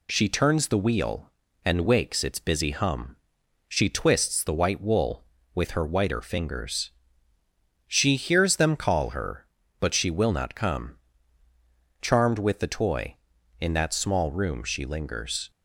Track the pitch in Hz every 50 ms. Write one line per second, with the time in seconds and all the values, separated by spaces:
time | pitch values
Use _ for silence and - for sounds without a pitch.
0 | _ - - - 107 101 - - 139 143 156 156 147 - 120 104 95 117 117 98
1 | 65 55 53 - - _ _ _ _ _ _ _ _ 90 85 87 85 101 123 110
2 | 73 - - - - 69 - - _ 85 82 73 78 73 73 - - 92 76 62
3 | 58 65 - _ _ _ _ _ _ _ _ _ _ _ - - - 95 - -
4 | - 165 120 - - - - - - - 78 78 87 92 101 90 101 107 110 98
5 | 71 58 - - _ _ _ _ _ _ _ 87 85 - - 87 80 76 82 95
6 | 101 87 65 58 - - - 90 85 71 67 62 53 - - - - - _ _
7 | _ _ _ _ _ _ _ _ _ _ _ _ _ _ _ _ _ _ - -
8 | - 139 139 131 - - 170 180 190 190 - - 160 156 156 - - - 90 78
9 | 67 57 60 65 52 50 50 - _ _ _ _ _ _ _ _ - 87 - -
10 | - 92 80 87 110 117 95 69 65 64 - - 113 95 76 62 60 67 - _
11 | _ _ _ _ _ _ _ _ _ _ _ _ _ _ _ _ _ _ _ _
12 | - - 131 120 120 120 117 104 101 104 98 - - 98 - - 113 98 73 62
13 | - - - _ _ _ _ _ _ _ _ - 82 85 82 80 80 78 - -
14 | - 101 98 92 82 73 69 92 101 87 71 60 - - - - 69 65 76 78
15 | 76 - 60 57 55 - - - - - _ _